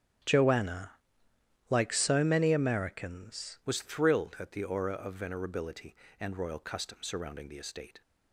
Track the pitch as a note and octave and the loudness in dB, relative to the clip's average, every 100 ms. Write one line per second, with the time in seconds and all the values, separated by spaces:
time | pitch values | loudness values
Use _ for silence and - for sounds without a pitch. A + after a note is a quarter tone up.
0 | _ _ - C#3+ C3 B2 F#2 F2+ G2 - | _ _ 4 6 8 6 2 -6 -12 -18
1 | _ _ _ _ _ _ _ B2 A2+ - | _ _ _ _ _ _ _ 2 2 0
2 | - C#3 D#3 D#3+ D#3+ D3+ C3+ A2+ F#2 - | 2 4 4 4 4 4 4 0 -2 -6
3 | F#2 F2+ F#2+ - - - - C3 - - | -10 -10 -12 -12 -12 -8 -4 -4 -6 2
4 | D#3 C3 E2 - F2+ G#2 F#2 F#2+ F#2+ F#2+ | 4 4 0 -10 -10 -6 -2 -2 -2 -4
5 | G2 F#2 F#2+ F#2 F#2 F2+ E2 - D2+ _ | -8 -6 -6 -4 -4 -4 -6 -8 -16 _
6 | - _ G2+ F#2 E2+ D#2 - F2+ - - | -20 _ -8 -4 -6 -6 -6 -8 -8 -10
7 | - F2+ E2 D2 C#2+ C#2+ - - - - | -8 -6 -6 -10 -12 -12 -12 -12 -14 -20
8 | _ _ _ | _ _ _